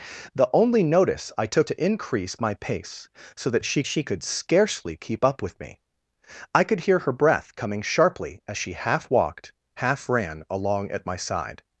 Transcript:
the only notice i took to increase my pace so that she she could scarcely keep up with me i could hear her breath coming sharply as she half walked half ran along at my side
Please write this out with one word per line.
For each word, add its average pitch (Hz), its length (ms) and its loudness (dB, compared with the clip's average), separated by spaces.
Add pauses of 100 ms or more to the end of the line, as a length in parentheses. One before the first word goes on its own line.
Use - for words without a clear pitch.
(320)
the - 180 4
only 233 300 4
notice 165 560 2
i 110 80 0
took 151 240 2
to - 200 -2
increase 135 540 -2
my 110 140 0
pace - 560 -8 (260)
so - 140 -4
that 117 160 2
she - 200 0
she - 160 -4
could - 220 -6
scarcely - 720 0
keep - 300 -2
up 135 160 2
with 92 180 -6
me - 220 -14 (760)
i 165 80 8
could 185 160 2
hear 185 200 4
her - 120 0
breath - 460 2
coming 104 240 -4
sharply 170 680 0
as 104 100 -8
she - 140 -8
half 120 400 -4
walked 95 400 0 (220)
half 135 340 -2
ran 85 420 -2
along 98 420 -2
at 95 140 -6
my 90 120 -4
side - 460 -6 (160)